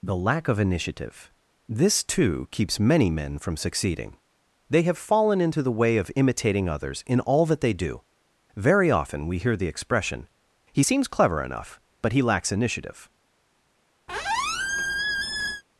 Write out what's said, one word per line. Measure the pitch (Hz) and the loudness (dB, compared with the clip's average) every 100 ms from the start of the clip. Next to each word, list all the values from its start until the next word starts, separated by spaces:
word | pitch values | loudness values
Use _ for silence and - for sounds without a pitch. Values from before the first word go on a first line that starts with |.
The | - | -2
Lack | 92 95 156 156 | -2 0 0 0
of | 107 | 2
Initiative. | 98 87 - - 60 - - _ _ _ - | 2 0 -4 -8 -12 -12 -20 _ _ _ -8
This, | 110 190 - | 0 2 2
too, | - - 123 69 65 | 0 2 2 2 -4
keeps | - 101 - | -4 -2 2
many | 107 165 98 | 4 6 4
men | 80 71 71 | 2 -4 -6
from | - | -6
succeeding. | 78 90 - 104 78 53 - _ _ _ _ _ | -4 -4 -2 -2 -4 -8 -14 _ _ _ _ _
They | 147 | 2
have | 170 165 | 2 -2
fallen | - 220 214 196 | 0 2 4 2
into | 170 156 | 2 0
the | 131 | -2
way | 113 117 113 | 2 2 2
of | 90 | 0
imitating | - 135 - 113 98 90 | 2 2 2 0 0 0
others | 76 69 67 | -2 -6 -8
in | - 123 | 0 0
all | 123 139 | 2 2
that | 165 156 | 2 2
they | 127 | 0
do. | 92 82 60 _ _ _ _ _ | -2 -4 -6 _ _ _ _ _
Very | - 113 202 175 | -2 2 4 4
often | 98 69 71 78 | 2 0 -6 -4
we | 90 | -2
hear | 120 | -2
the | 104 87 | 0 -2
expression, | - - 120 - 62 - _ _ _ _ | -6 -2 -2 -2 -8 -12 _ _ _ _
"He | - | 0
seems | - 269 262 | 2 2 0
clever | - 147 78 | 2 2 2
enough, | 64 60 - - _ _ | -4 -8 -10 -18 _ _
but | 113 | 0
he | 127 | 2
lacks | 120 95 - | 4 2 0
initiative." | 101 120 - - - - _ _ _ _ _ _ _ _ _ - 370 740 932 1077 1077 784 807 784 - 831 807 807 807 807 807 _ | -2 -2 -4 -10 -16 -20 _ _ _ _ _ _ _ _ _ -10 -6 -2 0 0 -2 -2 -2 -2 -2 -2 -2 -4 -4 -6 -8 _